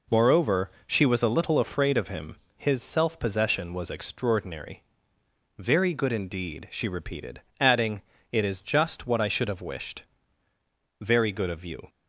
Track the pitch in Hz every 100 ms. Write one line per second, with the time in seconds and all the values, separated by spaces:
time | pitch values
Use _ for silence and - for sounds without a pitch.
0 | _ 113 117 165 131 95 95 - - -
1 | 143 120 113 131 165 151 117 - 139 131
2 | 90 90 80 - _ _ - 131 - 160
3 | 160 - 117 104 107 - 90 90 107 95
4 | - - 123 110 98 80 73 87 _ _
5 | _ _ _ _ _ - 92 160 185 151
6 | 135 110 95 95 90 76 - - 110 90
7 | - 78 62 - _ _ 135 120 113 104
8 | _ _ _ 110 104 95 - 147 160 -
9 | - 117 104 - 107 92 85 67 - -
10 | _ _ _ _ _ _ _ _ _ _
11 | 104 117 110 101 92 80 87 80 - _